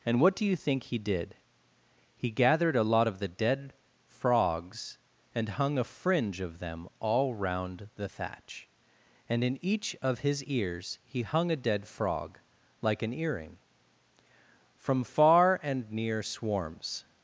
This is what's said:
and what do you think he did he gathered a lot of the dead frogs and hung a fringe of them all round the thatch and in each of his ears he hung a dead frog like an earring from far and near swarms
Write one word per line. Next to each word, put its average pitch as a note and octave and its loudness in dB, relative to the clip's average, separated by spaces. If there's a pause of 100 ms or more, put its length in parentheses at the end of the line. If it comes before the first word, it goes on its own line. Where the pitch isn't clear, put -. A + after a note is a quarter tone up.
and A#2+ 2
what F#3 4
do G#3+ -4
you F#3+ 2
think C3+ -2
he - -6
did F#2+ -2 (800)
he A#2+ -4
gathered C#3+ 4
a A#2 4
lot A2+ 4
of F#2+ -4
the G2 -4
dead C3 -2 (320)
frogs G2 0 (340)
and A2 -2
hung C#3 0
a B2 0
fringe A2+ -2
of F2 -6
them E2+ -8 (120)
all B2 0
round F#2 -4
the G2+ -4
thatch - -10 (600)
and A#2+ 0
in C3 -2
each G#3 -2
of B2+ -2
his C#3+ 0
ears F#2+ -2
he B2 -4
hung E3+ 0
a E3 2
dead G#2+ -2
frog E2 -4 (440)
like A2 0
an A#2 -4
earring B2+ -6 (1160)
from C3 0
far E3+ 6
and C3 -4
near A2 -2
swarms F#2 -4 (180)